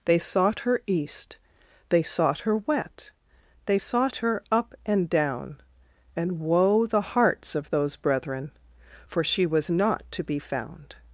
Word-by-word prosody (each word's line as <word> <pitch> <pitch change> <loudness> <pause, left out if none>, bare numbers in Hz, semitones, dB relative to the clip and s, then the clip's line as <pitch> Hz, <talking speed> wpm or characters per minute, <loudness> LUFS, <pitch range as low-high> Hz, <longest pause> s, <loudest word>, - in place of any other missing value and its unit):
They 170 - +5
sought 190 +4 +2
her 245 0 +1
east, 170 -7 -3 0.5
they 170 -1 +5
sought 160 0 +1
her 215 -1 +1
wet, 305 - -3 0.5
They 200 -1 +3
sought 245 +6 0
her 230 -2 -1
up 230 +1 +1
and 195 -5 +1
down, 150 -3 -1 0.6
And 170 0 -2
woe 185 +7 +4
the 215 -2 +2
hearts 235 -4 +1
of 150 -1 -4
those 145 -1 0
brethren, 135 0 -2 0.6
For 165 - -1
she 180 +3 +2
was 160 0 0
not 200 +6 +2
to 180 - -4
be 145 -2 -3
found. 145 +3 -8
175 Hz, 150 wpm, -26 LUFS, 150-215 Hz, 0.6 s, They